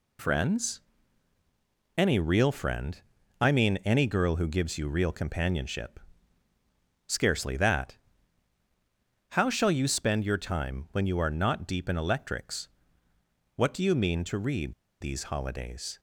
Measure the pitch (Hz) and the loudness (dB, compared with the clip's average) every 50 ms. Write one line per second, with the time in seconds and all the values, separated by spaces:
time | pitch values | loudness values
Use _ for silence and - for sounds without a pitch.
0 | _ _ _ - - 85 71 76 90 143 208 233 233 - - - _ _ _ _ | _ _ _ -6 0 0 2 2 2 2 0 0 -2 -6 -8 -10 _ _ _ _
1 | _ _ _ _ _ _ _ _ _ _ _ _ _ _ _ _ _ _ _ - | _ _ _ _ _ _ _ _ _ _ _ _ _ _ _ _ _ _ _ 0
2 | 190 196 139 98 82 78 90 104 127 143 - - - 69 62 58 64 76 90 - | 2 4 4 2 4 4 4 4 4 4 2 -2 -4 -4 -2 -2 -4 -8 -8 -10
3 | _ _ _ _ _ _ _ _ 120 131 147 131 113 104 95 95 - 101 117 139 | _ _ _ _ _ _ _ _ 2 4 4 4 4 4 2 0 2 2 2 2
4 | 147 113 - 95 90 87 82 85 90 80 76 92 87 82 - - 76 73 71 87 | 2 2 2 2 2 2 2 0 0 0 0 0 0 0 -4 -4 -4 -2 0 0
5 | 90 82 - - 85 82 - 85 85 90 92 76 65 65 - - 57 - _ - | 0 0 0 -4 -6 -4 -2 -2 -2 0 0 -2 -4 -6 -8 -8 -10 -10 _ -20
6 | - - - _ _ _ _ _ _ _ _ _ _ _ _ _ _ _ _ _ | -20 -20 -20 _ _ _ _ _ _ _ _ _ _ _ _ _ _ _ _ _
7 | _ - - - - 107 87 - - 69 65 67 95 110 95 69 65 - - _ | _ -8 -4 2 2 2 2 0 -2 -6 0 2 2 2 2 0 -4 -8 -14 _
8 | _ _ _ _ _ _ _ _ _ _ _ _ _ _ _ _ _ _ _ _ | _ _ _ _ _ _ _ _ _ _ _ _ _ _ _ _ _ _ _ _
9 | _ _ _ _ _ _ - 180 214 262 240 - 233 208 170 135 131 147 - - | _ _ _ _ _ _ 0 0 0 2 2 2 2 2 2 2 0 0 -2 0
10 | - 113 107 110 101 101 104 98 - - 92 80 69 67 67 65 69 - - 98 | 0 0 0 2 0 0 -2 -2 -2 -2 -2 -2 -2 -4 -6 -8 -10 -4 -2 -2
11 | 98 95 90 85 82 78 76 80 92 113 143 - 87 - 95 90 90 - 90 82 | 0 0 2 2 0 0 0 0 0 0 0 -2 -4 -4 -4 -4 -2 -2 -2 -2
12 | 80 82 117 143 - - - 58 - - - - - _ _ _ _ _ _ _ | 0 -2 -2 -2 -4 -8 -8 -8 -8 -10 -12 -12 -12 _ _ _ _ _ _ _
13 | _ _ _ _ _ _ _ _ _ _ _ - 120 131 - - 185 196 185 135 | _ _ _ _ _ _ _ _ _ _ _ 0 0 0 0 0 2 2 4 4
14 | 101 87 85 85 87 - - 101 101 135 147 98 73 64 62 _ _ _ _ _ | 4 2 2 0 -2 -2 -4 -4 -2 -2 -4 -4 -4 -6 -8 _ _ _ _ _
15 | - 71 67 64 - - - 71 65 67 62 64 62 60 62 65 - - - _ | -8 -6 -6 -6 -6 -6 -6 -4 -4 -6 -6 -6 -8 -10 -10 -10 -10 -12 -12 _